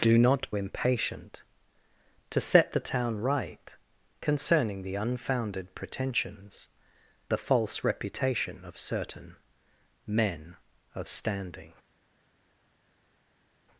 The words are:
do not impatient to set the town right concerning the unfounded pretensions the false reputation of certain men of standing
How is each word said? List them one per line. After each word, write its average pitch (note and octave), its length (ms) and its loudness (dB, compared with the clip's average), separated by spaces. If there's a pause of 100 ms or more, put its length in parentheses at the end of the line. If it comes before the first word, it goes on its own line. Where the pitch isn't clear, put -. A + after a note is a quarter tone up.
do A2+ 160 6
not B2+ 360 4
impatient G2 880 -4 (880)
to - 120 2
set - 320 6
the C3+ 80 0
town A#2+ 400 0
right A#2 560 -4 (440)
concerning C3+ 640 2
the F#2+ 140 -4
unfounded A2 800 -2
pretensions G2+ 920 -6 (600)
the A2 80 2
false - 460 0
reputation G#2 800 -2
of F2 140 -10
certain F2 580 -6 (680)
men F2+ 500 -2 (380)
of F#2+ 120 -4
standing F#2 680 -2 (2000)